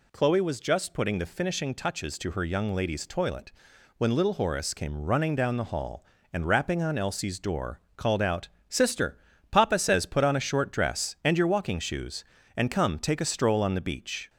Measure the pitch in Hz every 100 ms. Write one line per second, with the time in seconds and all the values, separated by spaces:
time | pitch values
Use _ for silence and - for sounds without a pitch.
0 | _ - 147 185 175 127 - 175 - -
1 | 110 98 85 - 180 175 139 127 170 -
2 | - - 90 92 85 95 107 95 92 73
3 | - - 165 64 - - - - - _
4 | 117 123 196 180 92 71 - - 76 73
5 | 76 131 160 139 123 120 113 78 64 57
6 | _ _ _ 87 82 113 147 175 160 143
7 | 98 - 104 90 104 78 62 62 _ -
8 | 117 104 101 85 - _ _ - 247 -
9 | 80 - _ _ _ 190 226 202 - 190
10 | - - 139 139 - 139 139 - 76 -
11 | - - 143 170 170 202 - 87 - 69
12 | 64 - - _ _ - 120 196 139 78
13 | - 151 160 - 120 107 101 92 90 65
14 | - - -